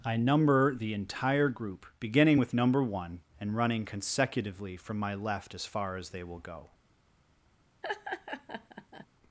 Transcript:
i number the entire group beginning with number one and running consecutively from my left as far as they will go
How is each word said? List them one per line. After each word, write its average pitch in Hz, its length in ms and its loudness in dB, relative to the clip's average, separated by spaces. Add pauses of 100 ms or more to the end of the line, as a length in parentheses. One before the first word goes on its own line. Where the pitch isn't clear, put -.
i 113 140 0
number 139 560 4
the 110 220 -4
entire 135 540 0
group 107 360 -8 (140)
beginning 147 400 6
with 123 160 2
number 127 280 4
one 90 380 -4 (220)
and 104 140 -2
running 117 300 0
consecutively 101 920 -4
from 107 220 -8
my 101 180 -2
left 101 400 -6
as - 100 -10
far 98 300 -6
as 90 140 -10
they 90 120 -10
will 87 160 -12
go 82 300 -14 (2500)